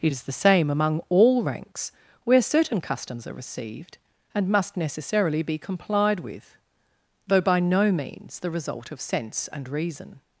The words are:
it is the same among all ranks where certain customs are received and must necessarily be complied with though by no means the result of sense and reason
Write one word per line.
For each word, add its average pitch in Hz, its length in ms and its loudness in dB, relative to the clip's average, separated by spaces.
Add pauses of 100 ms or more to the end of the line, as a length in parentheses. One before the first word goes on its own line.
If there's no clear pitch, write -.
it 156 120 2
is 135 120 -8
the 143 100 -8
same 180 380 4
among 156 380 0
all 226 340 6
ranks - 480 -6 (320)
where 254 180 6
certain 294 400 2
customs 120 460 -6
are - 60 -8
received 123 640 -10 (380)
and 190 140 2
must 202 280 2
necessarily 160 680 0
be 156 160 -4
complied 202 640 0
with 110 340 -12 (720)
though 190 140 4
by 180 200 4
no 190 300 4
means - 500 -6
the 175 100 -4
result 151 400 -6
of 127 100 -10
sense - 480 -6
and 131 200 -10
reason 147 520 -6 (200)